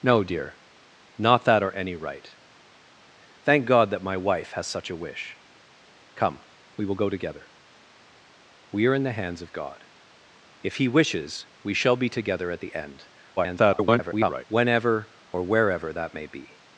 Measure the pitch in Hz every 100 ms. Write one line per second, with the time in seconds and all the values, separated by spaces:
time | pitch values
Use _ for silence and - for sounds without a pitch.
0 | 131 117 92 82 69 - - - - _
1 | - - 110 123 - 107 98 92 92 85
2 | 78 69 - - _ - - _ _ -
3 | - - - - - 147 123 123 107 98
4 | 92 95 95 87 - - 85 92 - 85
5 | 80 - - - - - - - - -
6 | - - 101 67 - - - - 98 98
7 | 101 95 85 73 - - _ - - -
8 | - - _ - _ - - 104 117 135
9 | 135 110 90 87 87 85 71 - - -
10 | - - _ - - - 98 - 131 139
11 | 156 87 71 - - _ 101 95 131 123
12 | 123 - 104 92 90 85 - 80 76 69
13 | - - - - 90 90 107 98 95 95
14 | 87 107 101 65 - 110 120 120 117 110
15 | 107 - - 90 90 110 107 87 80 82
16 | 82 80 76 69 - - -